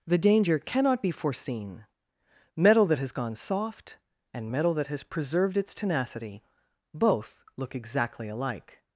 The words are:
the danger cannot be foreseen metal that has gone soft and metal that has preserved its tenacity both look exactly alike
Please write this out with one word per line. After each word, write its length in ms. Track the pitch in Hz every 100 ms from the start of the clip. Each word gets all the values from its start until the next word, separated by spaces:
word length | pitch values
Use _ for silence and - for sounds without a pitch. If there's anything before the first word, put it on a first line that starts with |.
| -
the 100 | 170
danger 420 | 202 220 180 156
cannot 440 | - 254 269 254
be 100 | 185
foreseen 760 | - 151 127 - 117 101 92 - _ _ _ _ _ _
metal 300 | - 190 226 190
that 120 | 143
has 120 | 135
gone 240 | - 117
soft 640 | 110 - 190 220 - - - _ _ _
and 200 | 123 110
metal 220 | 127 170 156
that 120 | 143
has 160 | 147
preserved 540 | - 165 139 165 190 190
its 160 | 190
tenacity 720 | - 202 151 123 117 110 101 _ _ _ _ _
both 500 | 151 226 117 - _ _ -
look 180 | 131
exactly 540 | 131 110 131 120 - 110
alike 520 | 110 131 104 - - _